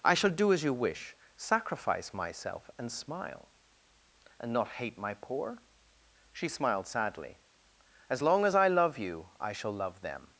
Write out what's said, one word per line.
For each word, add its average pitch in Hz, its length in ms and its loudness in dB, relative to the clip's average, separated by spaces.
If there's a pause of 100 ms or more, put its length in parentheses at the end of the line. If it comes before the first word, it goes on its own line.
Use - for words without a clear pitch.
I 180 100 8
shall 196 160 4
do 196 200 4
as 170 120 4
you 143 100 2
wish, 117 420 -2 (200)
sacrifice - 760 -2
myself 90 680 -6
and 120 120 -6
smile." - 580 -10 (880)
And 120 120 -6
not 117 280 0
hate 117 180 -4
my 101 160 -4
poor?" 151 480 -6 (720)
She - 160 -6
smiled 104 400 0
sadly." 101 520 -4 (720)
As 131 140 0
long 185 240 6
as 196 100 4
I 190 140 6
love 170 300 4
you, 87 320 -6 (100)
I 107 140 -4
shall 107 180 -4
love 98 300 -6
them." 69 380 -10